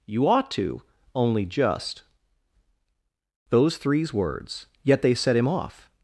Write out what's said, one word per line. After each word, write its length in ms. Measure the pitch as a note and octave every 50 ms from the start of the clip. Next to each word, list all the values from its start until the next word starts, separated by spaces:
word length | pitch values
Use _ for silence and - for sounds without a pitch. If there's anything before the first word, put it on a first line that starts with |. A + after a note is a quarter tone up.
| _
"You 220 | - G#2 A#2 C3+
ought 240 | E3+ A#3 C4+ C4 -
to." 320 | - - G2 D#2 B1 - _ _ _ _ _ _ _
Only 320 | B2+ A#2+ A#2+ A2+ A2 G2+
just 580 | F2+ - C#3+ C3+ G#2+ D#2 - - - - - _ _ _ _ _ _ _ _ _ _ _ _ _ _ _ _ _ _ _ _ _ _ _ _ _ _ _ _ _ _
those 280 | B2 A#2 C#3 D#3+ E3
threes 360 | - - C#3 C#3+ D3+ D#3+ D#3+ -
words, 540 | G2+ F#2 D#2 C2 - - - - - - _ _ _ _
yet 180 | C3 C#3 C3
they 120 | - B2+ B2
set 200 | - - C3+ A#2+
him 120 | A#2 A#2+
off. 420 | C3+ F#3 D#3+ D2+ - - - - _ _ _